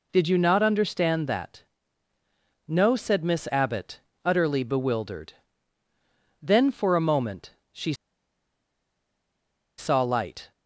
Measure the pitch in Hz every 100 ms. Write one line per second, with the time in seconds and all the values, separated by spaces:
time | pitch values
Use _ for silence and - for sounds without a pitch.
0 | _ 185 165 180 175 196 214 208 208 -
1 | 165 160 139 101 - - _ _ _ _
2 | _ _ _ _ _ _ - 165 208 254
3 | - 202 165 170 - 139 131 107 - -
4 | _ _ 175 180 160 143 120 135 131 113
5 | 104 87 82 _ _ _ _ _ _ _
6 | _ _ _ _ 151 214 277 - 196 175
7 | 160 147 117 92 - _ _ - - 143
8 | _ _ _ _ _ _ _ _ _ _
9 | _ _ _ _ _ _ _ - - 135
10 | 123 120 95 - - _